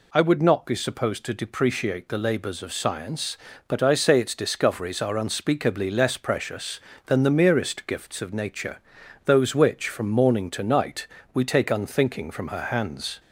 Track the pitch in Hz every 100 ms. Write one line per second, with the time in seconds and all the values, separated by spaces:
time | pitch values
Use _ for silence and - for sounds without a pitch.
0 | _ 151 165 160 165 156 - 113 - -
1 | 117 101 - 110 113 - 131 - 110 90
2 | - 107 113 110 101 87 87 - 110 82
3 | 87 156 - - - - _ 120 131 147
4 | - 135 107 - 101 - 113 - 90 95
5 | 104 107 110 - - 147 120 98 98 104
6 | - - - 98 - 92 - - - -
7 | - 131 139 147 180 151 - - - 90
8 | - - 95 104 104 - - - _ -
9 | - - - 135 127 139 143 - - -
10 | 104 113 131 113 92 - 101 139 71 -
11 | - - _ 131 127 139 120 107 101 -
12 | 131 - 80 - 82 92 - 120 98 67
13 | - - _